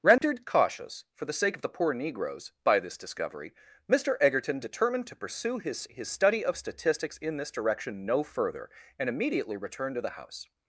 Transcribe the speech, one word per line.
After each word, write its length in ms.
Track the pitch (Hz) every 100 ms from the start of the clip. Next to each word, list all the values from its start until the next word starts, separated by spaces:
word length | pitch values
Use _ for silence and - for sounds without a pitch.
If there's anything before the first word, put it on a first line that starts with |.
Rendered 440 | 170 247 302 254 -
cautious 580 | - 104 - - - _
for 120 | _
the 80 | 143
sake 220 | - 202
of 80 | 160
the 60 | -
poor 240 | - 165
negroes 640 | 123 151 113 76 69 - _
by 160 | 131 101
this 160 | 87 -
discovery, 580 | 95 - 80 76 80 _ - _ -
Mister 300 | 269 - -
Egerton 360 | 139 131 139 139
determined 480 | 120 - 240 254 247
to 80 | -
pursue 420 | 98 - 233 247
his 280 | 170 113 -
his 180 | - 107
study 340 | - 196 220
of 140 | 180 175
statistics 640 | - - 165 156 151 -
in 180 | 156 151
this 160 | 147
direction 540 | - 110 107 - 101 98
no 180 | 131
further, 460 | 147 - 98 71 55 - - -
and 120 | 127
immediately 480 | 127 277 156 104 101
returned 380 | 98 - 135 123
to 60 |
the 100 | 113
house. 360 | - 64 - - _